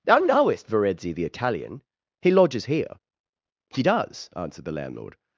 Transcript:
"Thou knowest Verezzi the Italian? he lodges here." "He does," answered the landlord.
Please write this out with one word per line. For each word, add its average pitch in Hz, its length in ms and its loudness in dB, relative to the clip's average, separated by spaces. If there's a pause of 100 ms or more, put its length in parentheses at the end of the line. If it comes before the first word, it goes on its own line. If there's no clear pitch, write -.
"Thou 220 140 6
knowest 269 480 2
Verezzi 98 460 0
the 82 120 -4
Italian? 104 560 -6 (400)
he 185 100 4
lodges 165 340 4
here." - 340 -6 (680)
"He 131 140 -4
does," 185 540 -2
answered 73 300 -10
the 78 60 -8
landlord. 64 440 -10 (220)